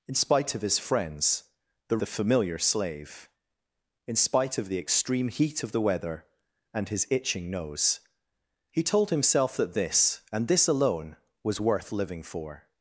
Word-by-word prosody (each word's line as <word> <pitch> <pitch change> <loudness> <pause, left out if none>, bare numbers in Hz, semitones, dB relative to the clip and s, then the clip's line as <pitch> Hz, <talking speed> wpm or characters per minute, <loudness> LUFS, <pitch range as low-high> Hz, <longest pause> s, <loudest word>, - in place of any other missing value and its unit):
In 135 - -9
spite 140 0 +2
of - - -7
his 105 -1 +2
friends, 75 -7 0 0.4
the 115 - 0
the - - -3
familiar 105 -6 0
slave, 80 -10 -1 0.8
in 115 - -6
spite 130 +3 +3
of 100 - -4
the 95 -1 -4
extreme 125 +7 +1
heat 150 +5 -2
of 105 - -7
the 115 - -1
weather 85 -6 -3 0.5
and 105 -3 -4
his 105 -3 -1
itching 125 -9 -2
nose, 80 -6 0 0.7
he 165 - -2
told 210 +4 +2
himself 135 -4 +3
that - - -2
this, - - +3
and 110 +2 -3
this 180 0 +6
alone, 85 - -1 0.3
was 105 -2 -3
worth 115 +1 -1
living 95 -5 -5
for. 80 -3 -12
105 Hz, 160 wpm, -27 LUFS, 85-130 Hz, 0.8 s, this